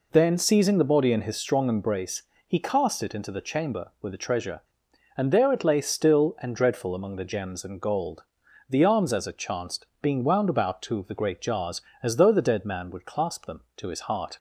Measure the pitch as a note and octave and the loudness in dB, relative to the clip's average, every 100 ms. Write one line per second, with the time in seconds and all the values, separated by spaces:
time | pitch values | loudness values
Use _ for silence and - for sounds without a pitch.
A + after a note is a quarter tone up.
0 | _ D#3 E3+ F3 - G#3+ G3 G3 C#3 D3 | _ 4 4 2 4 4 4 4 4 4
1 | C3 A2 A2 - - C#3 C3 A2 G#2+ G2 | 4 2 -2 -8 -2 0 0 0 0 -4
2 | F#2 - _ _ _ F3 - C#4 C#4 - | -4 -10 _ _ _ -4 0 0 0 -2
3 | G#2+ G#2+ G2+ F#2+ - D3+ D#3+ F#2+ E2+ _ | -6 -6 -8 -8 -6 -6 -4 -6 -8 _
4 | G2+ F#2+ - A#2+ G2+ D#2 _ _ _ _ | -10 -10 -4 -2 -2 -12 _ _ _ _
5 | _ - C3 F#3+ C4+ C4 E3 D3 C#3 - | _ -4 2 4 4 2 2 2 0 2
6 | D#3 D3 D3+ - B2 A#2 B2+ - F#2 F2+ | 4 6 4 -2 -10 2 2 2 -6 -6
7 | G2 G2 F#2+ G#2 F#2 F2+ F#2 G2 G#2 G#2 | -6 -8 -6 -6 -6 -10 -12 -8 -4 -2
8 | E2+ D#2+ _ _ _ - _ C3 F3+ A3 | -4 -10 _ _ _ -20 _ 4 4 4
9 | D#3+ G#2+ - - - F#2 F2+ - _ _ | 2 -2 -4 -10 -8 -6 -6 -10 _ _
10 | D3 C3+ B2+ G3 G3+ B2 F#2+ - - A2 | -2 0 2 2 2 0 -2 -4 -6 -6
11 | F#2+ G#2+ G#2 F2+ - G#2+ F2 F2 _ _ | -4 -4 -4 -4 -4 -4 -4 -8 _ _
12 | A#2+ A#2 G3 G3+ B2 G#2+ G2+ F2+ F2+ F2+ | -4 4 6 6 2 0 -2 -8 -8 -12
13 | - - B2+ - - - _ - F#2+ E2 | -8 -4 -4 -6 -14 -16 _ -12 -10 -8
14 | - G#2 E2+ - | -6 -6 -6 -10